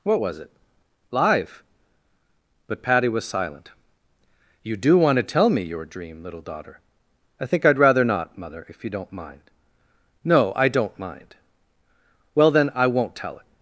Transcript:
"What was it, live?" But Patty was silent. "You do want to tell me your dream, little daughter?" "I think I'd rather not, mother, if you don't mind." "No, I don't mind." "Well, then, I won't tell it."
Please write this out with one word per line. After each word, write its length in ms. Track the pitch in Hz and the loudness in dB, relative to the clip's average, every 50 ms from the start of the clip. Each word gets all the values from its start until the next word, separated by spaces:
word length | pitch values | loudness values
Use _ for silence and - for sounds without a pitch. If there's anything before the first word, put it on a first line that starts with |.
| _ | _
"What 180 | 196 220 175 | 0 0 0
was 180 | 107 90 80 | 0 -4 -6
it, 120 | 78 78 - _ _ _ _ _ _ _ _ _ _ _ _ | -8 -14 -18 _ _ _ _ _ _ _ _ _ _ _ _
live?" 500 | - 131 156 208 196 113 85 - - - _ _ _ _ _ _ _ _ _ _ _ _ _ _ _ _ _ _ _ _ _ | -2 0 2 2 2 0 -2 -6 -14 -20 _ _ _ _ _ _ _ _ _ _ _ _ _ _ _ _ _ _ _ _ _
But 140 | - 107 - | -10 -10 -8
Patty 280 | - 127 127 123 123 120 | -2 0 0 2 2 0
was 160 | 110 113 - | -2 -4 -6
silent. 440 | - - 95 92 80 71 69 _ - - _ _ _ _ _ _ _ _ _ _ _ _ _ _ _ _ _ _ | -6 -6 -6 -6 -6 -8 -16 _ -20 -20 _ _ _ _ _ _ _ _ _ _ _ _ _ _ _ _ _ _
"You 120 | 110 110 | -10 -8
do 200 | 98 98 139 175 | -2 2 4 4
want 200 | 180 165 147 135 | 6 4 4 2
to 60 | 127 113 | 0 -2
tell 260 | - - 151 202 240 | 0 0 2 2 2
me 120 | 185 110 | 2 0
your 220 | 90 82 85 80 80 | -4 -6 -8 -10 -10
dream, 400 | 80 - 92 87 82 80 80 82 | -12 -12 -14 -14 -12 -14 -14 -14
little 180 | 90 82 82 | -14 -14 -12
daughter?" 380 | 80 82 78 78 78 80 78 - _ _ _ _ _ _ _ _ _ _ _ _ | -14 -12 -14 -14 -14 -18 -20 -20 _ _ _ _ _ _ _ _ _ _ _ _
"I 60 | 139 | -6
think 180 | 123 - 165 - | -4 -4 2 4
I'd 140 | 156 139 131 | 4 6 6
rather 240 | 143 135 127 127 123 | 6 6 6 4 2
not, 340 | 117 104 87 80 - _ | 2 0 -2 -4 -8 _
mother, 260 | - 87 80 73 82 - | -16 -14 -14 -14 -16 -16
if 160 | - - _ - | -18 -20 _ -10
you 60 | 107 | -8
don't 200 | 95 98 92 _ | -8 -8 -10 _
mind." 380 | 98 92 82 71 69 71 _ _ _ _ _ _ _ _ _ _ _ _ _ _ _ _ _ | -12 -14 -14 -14 -16 -20 _ _ _ _ _ _ _ _ _ _ _ _ _ _ _ _ _
"No, 300 | 165 170 147 113 95 98 | 2 4 4 4 2 0
I 120 | - 131 | 0 0
don't 300 | 135 123 131 110 95 - - | 0 2 0 -2 -2 -6 -12
mind." 360 | 95 90 73 67 - _ - _ _ _ _ _ _ _ _ _ _ _ _ _ _ _ _ _ _ _ _ | -12 -12 -12 -16 -20 _ -20 _ _ _ _ _ _ _ _ _ _ _ _ _ _ _ _ _ _ _ _
"Well, 160 | 147 151 160 | 4 4 6
then, 180 | 143 151 147 139 - | 6 4 2 2 0
I 100 | 127 127 | 0 0
won't 300 | 127 120 127 117 87 - | 0 2 0 -2 -4 -8
tell 220 | - - 87 67 | -12 -12 -12 -12
it." 100 | - _ _ _ _ | -14 _ _ _ _